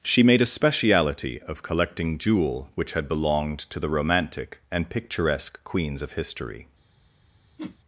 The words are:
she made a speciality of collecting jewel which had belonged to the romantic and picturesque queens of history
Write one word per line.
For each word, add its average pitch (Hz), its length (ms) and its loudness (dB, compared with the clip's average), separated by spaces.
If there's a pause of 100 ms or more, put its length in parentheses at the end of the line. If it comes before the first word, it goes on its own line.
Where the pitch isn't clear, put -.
she - 200 4
made 123 180 8
a 120 60 4
speciality 85 1000 2
of 76 140 -8
collecting 85 560 -2
jewel 78 560 0
which - 200 -4
had 76 160 -2
belonged 76 520 0 (100)
to 87 100 -8
the 82 100 -2
romantic 78 720 -2 (120)
and 85 180 -2
picturesque 80 760 -2
queens 73 380 -4
of 71 120 -10
history 60 560 -8 (1200)